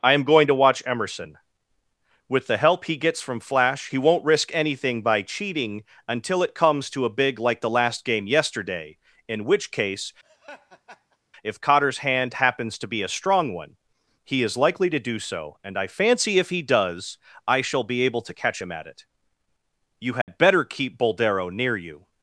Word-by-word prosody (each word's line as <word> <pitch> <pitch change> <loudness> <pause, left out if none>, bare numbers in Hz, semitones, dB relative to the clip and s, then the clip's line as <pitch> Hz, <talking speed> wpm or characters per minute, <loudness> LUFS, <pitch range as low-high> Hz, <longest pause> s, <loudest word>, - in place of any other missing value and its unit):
I 125 +2 +7
am 140 0 +3
going 150 +2 +7
to 145 - +4
watch 135 0 +5
Emerson. 120 - -5 0.9
With 130 0 -1
the - - +1
help 175 +4 +3
he 160 -1 -3
gets 165 +2 0
from 125 -3 -7
Flash, 130 +1 0
he 135 - -3
won't 160 +4 +3
risk 155 0 +3
anything 140 -7 -1
by 110 -3 +2
cheating 120 - -5 0.2
until 120 +11 -2
it - - -1
comes 150 -5 +2
to 130 - -3
a 120 - 0
big 135 +2 0
like 120 0 0
the - - -3
last 120 -1 0
game 110 -5 0
yesterday, 100 - -1 0.3
in 110 -2 -6
which - - 0
case, 95 0 -4 1.3
if - - -8
Cotter's 145 -1 +3
hand 130 -3 0
happens 125 -3 0
to - - -10
be 110 -3 -3
a - - -4
strong 185 - 0
one, 85 - -12 0.5
he 130 -2 0
is 110 - -3
likely 170 +7 +2
to 150 -3 -1
do 115 -2 -5
so, 75 -7 -9
and 100 -1 -12
I 95 - -2
fancy 215 -1 +2
if 185 0 +2
he 180 -1 -2
does 90 - -1 0.3
I 130 - +4
shall 125 0 -2
be 125 +2 -1
able 120 -2 0
to - - -14
catch - - -3
him - - -10
at - - -10
it. - - -20 0.9
You 125 +1 -4
had 120 -1 -5
better 185 +4 +6
keep 135 -2 -6
Boldero 110 -6 0
near 120 +6 -1
you. 85 -7 -12
130 Hz, 190 wpm, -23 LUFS, 110-150 Hz, 1.3 s, I